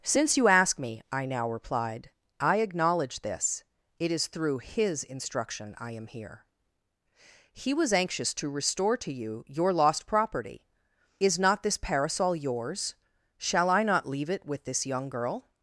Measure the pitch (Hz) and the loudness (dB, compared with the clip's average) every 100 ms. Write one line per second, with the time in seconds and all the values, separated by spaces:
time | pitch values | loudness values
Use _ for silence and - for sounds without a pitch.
0 | - 262 302 - 226 185 185 - 127 110 | 2 2 4 6 8 8 6 0 -6 -8
1 | _ 135 135 131 117 113 - 127 117 113 | _ -6 -2 -2 -2 -4 -2 -2 -2 -6
2 | - _ _ _ 147 202 220 175 165 175 | -14 _ _ _ 2 2 0 2 2 2
3 | 135 - 107 87 - - _ _ _ _ | -2 -4 -6 -4 -4 -4 _ _ _ _
4 | 165 165 - 170 156 135 - - 214 147 | -2 -2 -4 -2 -2 -2 -4 -2 0 -2
5 | - 135 - 127 113 - 107 - 117 113 | -8 -10 -6 -6 -6 -8 -12 -12 -10 -10
6 | 110 117 101 76 _ _ _ _ _ _ | -12 -12 -12 -16 _ _ _ _ _ _
7 | _ _ - - _ - 262 285 294 190 | _ _ -20 -20 _ -8 -2 0 4 2
8 | 180 - 127 - 147 143 - - 196 240 | 2 -2 -4 -4 -4 -2 -2 0 0 0
9 | - 131 110 110 - 135 185 175 151 156 | -4 -6 -6 -8 -8 0 2 6 4 4
10 | - 214 220 135 98 - _ _ _ _ | 0 0 2 -4 -6 -16 _ _ _ _
11 | _ _ 196 170 190 208 208 - - 147 | _ _ 0 4 2 2 -2 -4 -2 0
12 | 151 - 185 170 139 120 120 196 - - | 0 0 0 0 -2 -4 -6 -6 -8 -10
13 | _ _ _ _ - 180 180 185 220 180 | _ _ _ _ 0 2 4 4 4 2
14 | - 139 147 190 - 143 - 123 131 131 | 0 -6 -4 -4 -4 -8 -4 -4 -2 -4
15 | 135 127 120 220 _ _ | -4 -4 -4 -4 _ _